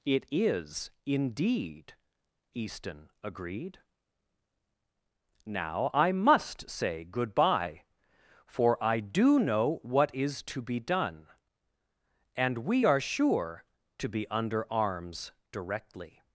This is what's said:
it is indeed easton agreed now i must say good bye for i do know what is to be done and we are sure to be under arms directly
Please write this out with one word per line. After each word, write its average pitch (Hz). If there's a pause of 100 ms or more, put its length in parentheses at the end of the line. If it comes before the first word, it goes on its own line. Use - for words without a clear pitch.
it 135
is 113 (140)
indeed 135 (600)
easton 90 (140)
agreed 98 (1700)
now 95
i 170
must 214
say 85
good 107
bye 113 (640)
for 117
i 113
do 214
know 127
what 135
is 135
to -
be 120
done 110 (1080)
and 127
we 226
are 143
sure 107 (320)
to 123
be 107
under 110
arms 92 (200)
directly 92 (120)